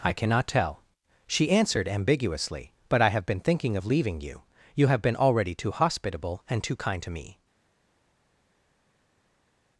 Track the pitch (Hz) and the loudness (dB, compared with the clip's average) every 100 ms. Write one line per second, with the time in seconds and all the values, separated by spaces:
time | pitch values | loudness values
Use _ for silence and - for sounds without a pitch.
0 | 90 82 110 117 - 131 82 - _ _ | -2 0 0 2 2 0 0 -4 _ _
1 | _ _ - - 156 196 220 - 92 101 | _ _ -6 0 4 4 4 0 0 0
2 | 98 151 110 78 - 76 62 _ _ 127 | 2 2 0 -2 -6 -8 -12 _ _ 4
3 | 110 107 90 95 - 170 127 98 98 147 | 4 2 -2 -2 0 0 0 -2 0 0
4 | 120 80 71 - _ _ - - 139 131 | 0 -6 -10 -14 _ _ -8 2 4 4
5 | 123 117 135 113 90 87 107 - 160 - | 0 2 2 4 0 -2 -6 0 0 0
6 | - 85 87 87 - 113 - 131 - 92 | -6 -6 -6 -8 -4 -6 -4 -6 -4 -6
7 | 90 82 69 - _ _ _ _ _ _ | -6 -10 -12 -20 _ _ _ _ _ _
8 | _ _ _ _ _ _ _ _ _ _ | _ _ _ _ _ _ _ _ _ _
9 | _ _ _ _ _ _ _ | _ _ _ _ _ _ _